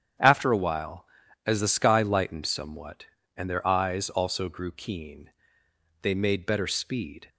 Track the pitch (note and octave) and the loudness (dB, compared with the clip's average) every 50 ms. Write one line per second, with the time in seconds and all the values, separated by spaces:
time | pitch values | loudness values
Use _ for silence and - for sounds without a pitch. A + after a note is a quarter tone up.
0 | _ _ _ _ - C3 C#3+ - - C3+ A#2 G2+ F#2 E2+ D#2+ D#2 D#2 D#2 F#2 F#2 | _ _ _ _ 8 8 8 8 4 2 2 2 2 0 -2 -2 -4 -8 -12 -16
1 | _ _ _ - _ _ - _ _ - A2+ G2+ G#2 G2+ - - - A#2 A2 A2+ | _ _ _ -20 _ _ -20 _ _ -2 0 0 2 0 0 4 4 6 6 6
2 | A2 G2+ G2+ G2 F#2 - - D#2+ D2 - - - D2 D2+ D2+ D#2 D#2 D2+ - _ | 4 2 2 0 0 -2 -6 -8 -6 -6 -6 -6 -8 -10 -10 -12 -12 -14 -14 _
3 | - - _ _ _ _ _ - F#2 F#2 F2+ F2+ - F#2 F#2+ F#2 F#2+ F#2 F2+ G2 | -20 -20 _ _ _ _ _ -8 -6 -4 -4 0 2 2 2 2 2 0 -2 -4
4 | F#2+ - - F#2+ F2+ F#2 - - F#2+ F2+ - - F2 F2 - - - - G2+ E2+ | -6 -2 -2 -2 -2 -2 -2 -4 -6 -6 -6 -6 -8 -8 -8 -10 -10 -8 -8 -8
5 | D#2 D2+ C#2+ D2 C#2+ - _ _ _ _ _ _ _ _ _ _ _ _ _ _ | -8 -12 -16 -18 -20 -20 _ _ _ _ _ _ _ _ _ _ _ _ _ _
6 | - G#2 F#2+ F#2+ G2+ G2+ G2+ F#2+ F2 - G#2+ G2+ F#2 - - - - _ C3 B2 | -4 -2 0 0 0 0 0 -2 0 -2 -2 -2 0 -2 -4 -6 -6 _ -6 -6
7 | F#2+ D2 D2 - - - _ | -6 -8 -10 -16 -20 -20 _